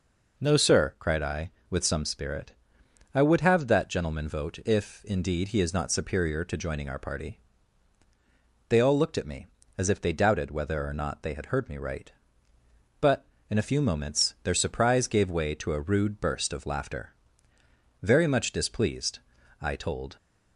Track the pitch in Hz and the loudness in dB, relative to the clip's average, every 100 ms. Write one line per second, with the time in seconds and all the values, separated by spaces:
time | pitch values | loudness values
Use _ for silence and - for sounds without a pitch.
0 | _ _ _ _ 139 147 - 123 69 _ | _ _ _ _ 2 4 8 6 6 _
1 | - 78 71 73 82 _ _ 90 - 82 | -2 0 -2 -4 -8 _ _ -2 0 -2
2 | 76 - 69 73 - _ _ _ _ _ | -4 -6 -6 -6 -10 _ _ _ _ _
3 | _ 135 147 165 165 185 127 101 - 92 | _ 2 4 4 4 2 4 2 2 -4
4 | 82 78 78 78 76 - - 107 - - | -2 -4 -4 -4 -6 -6 0 0 0 -18
5 | - 95 90 87 95 110 85 87 78 - | -4 -2 0 0 0 0 2 0 -2 -4
6 | 85 98 82 76 87 80 82 76 69 67 | -2 -2 0 -2 -6 -6 -4 -6 -6 -8
7 | - 71 78 - _ _ _ _ _ _ | -8 -8 -10 -14 _ _ _ _ _ _
8 | _ _ _ _ _ _ _ 117 127 143 | _ _ _ _ _ _ _ 4 6 4
9 | 160 - 71 76 - _ _ - 95 98 | 2 -2 -6 -12 -14 _ _ -2 0 0
10 | 90 80 101 92 71 76 73 78 71 73 | 0 2 2 2 -2 -6 -4 -4 -4 -4
11 | 73 - 80 71 - 135 - 71 67 69 | -6 -6 -8 -8 -4 -4 -4 -8 -8 -8
12 | - _ _ _ _ _ _ _ _ _ | -12 _ _ _ _ _ _ _ _ _
13 | 147 135 _ _ _ 107 - 139 131 78 | 2 2 _ _ _ -2 0 0 2 0
14 | 71 - - - - 90 - - 117 127 | -2 -2 -2 -2 -2 0 -2 2 2 2
15 | 120 107 92 85 76 76 - 76 76 101 | 2 2 2 0 -2 -4 -4 -4 0 0
16 | 104 104 82 65 - 71 71 71 - 67 | 0 -2 -4 -2 -6 -6 -6 -6 -6 -10
17 | - _ _ _ _ _ _ _ _ _ | -12 _ _ _ _ _ _ _ _ _
18 | 95 139 170 127 - 82 - - 90 64 | 2 4 4 0 -2 -4 -4 0 -2 -2
19 | - - _ _ _ _ 76 69 - 65 | -8 -10 _ _ _ _ -6 -4 -6 -6
20 | 67 - _ _ _ | -10 -16 _ _ _